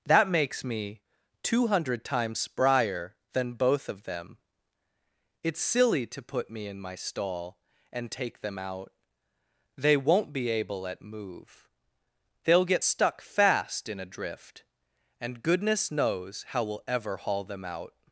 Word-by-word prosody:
That 220 - +8
makes 160 -7 +1
me 110 -4 -5 0.4
two 240 +1 +3
hundred 150 - +1
times 115 -4 -1
sprier 115 -9 +3 0.2
than 125 -1 -1
both 130 +3 +2
of 100 0 -8
them. 85 -1 -8 1.1
It's 165 -1 -2
silly 240 - +4
to 140 - -9
put 120 - -5
me 110 -2 -8
in 100 -1 -9
my 95 -1 -8
stall 90 -1 -5 0.3
and 120 -1 -6
take 125 -2 -6
them 100 -2 -6
out. 95 0 -7 0.8
They 150 +2 +6
won't 155 +5 +3
be 125 -4 -1
able 100 -4 -2
at 90 - -7
move. 105 -4 -13 0.8
They'll 175 +2 +7
get 185 0 +3
stuck - - +3
fast 200 - +3
in 100 -3 -6
a 95 - -7
drift, 90 +1 -10 0.6
and 120 -1 -7
goodness 195 +3 +2
knows 95 -10 -1
how 120 -3 0
we'll 105 -1 -6
ever 110 -6 -2
haul 100 -1 -2
them 95 -1 -9
out." 90 -1 -8
120 Hz, 150 wpm, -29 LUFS, 100-145 Hz, 1.1 s, That